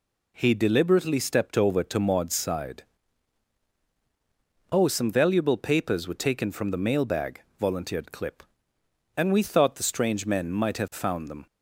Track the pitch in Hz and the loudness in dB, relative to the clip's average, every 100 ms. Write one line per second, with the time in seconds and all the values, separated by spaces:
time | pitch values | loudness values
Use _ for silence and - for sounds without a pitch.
0 | _ _ _ - 123 110 110 113 170 185 | _ _ _ 0 0 4 4 2 4 2
1 | 160 139 - 123 - - 101 92 85 107 | 2 -4 0 0 0 2 4 2 0 0
2 | 101 92 85 - - 78 69 62 _ _ | 2 0 0 -4 -4 -6 -6 -14 _ _
3 | _ _ _ _ _ _ _ _ _ _ | _ _ _ _ _ _ _ _ _ _
4 | _ _ _ _ _ _ _ 185 175 - | _ _ _ _ _ _ _ 2 2 2
5 | 117 123 165 185 147 120 - 156 - 92 | 0 2 2 2 2 0 0 0 0 -4
6 | 87 85 139 127 107 - 101 90 101 143 | -4 -4 -2 -2 -4 -4 -4 -2 0 0
7 | 123 85 69 - _ _ 98 92 90 87 | 0 -2 -4 -10 _ _ -2 -2 -6 -8
8 | - - 82 _ - _ _ _ _ _ | -8 -8 -10 _ -20 _ _ _ _ _
9 | _ - 180 196 202 165 139 - - - | _ -4 0 0 2 4 4 2 -6 0
10 | 117 104 101 98 85 98 110 - 95 - | 0 0 0 -2 0 -2 -2 -2 -6 -4
11 | 104 87 76 73 67 _ | -4 -4 -6 -12 -16 _